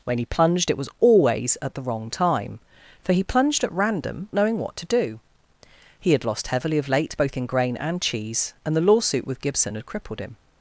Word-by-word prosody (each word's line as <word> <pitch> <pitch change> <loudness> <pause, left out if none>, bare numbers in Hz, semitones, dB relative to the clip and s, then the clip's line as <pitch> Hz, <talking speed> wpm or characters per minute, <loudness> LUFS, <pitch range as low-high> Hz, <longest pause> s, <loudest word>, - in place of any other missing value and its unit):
When 125 0 -2
he 120 - -3
plunged 170 +6 +2
it - - +1
was 140 - -6
always 125 - +5
at 135 - -7
the 135 - -7
wrong 115 -3 -6
time, 175 +3 -1 0.4
for 185 - +2
he 185 +1 +2
plunged 265 +7 +2
at - - 0
random, 190 -2 -3
knowing 210 +2 +2
what - - -7
to 170 - -9
do. 140 - -1 0.8
He - - +2
had - - +3
lost - - -3
heavily 150 +5 -1
of 145 -2 -3
late 135 +4 0
both 140 -3 -1
in 125 -1 -3
grain 125 -1 -1
and 170 +7 -4
cheese, 115 -3 -1
and 155 0 -1
the 160 - +3
lawsuit 205 - +3
with 130 -1 -7
Gibson 130 -7 0
had 110 +3 -9
crippled 210 - -10
him. - - -11
150 Hz, 215 wpm, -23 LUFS, 125-185 Hz, 0.8 s, always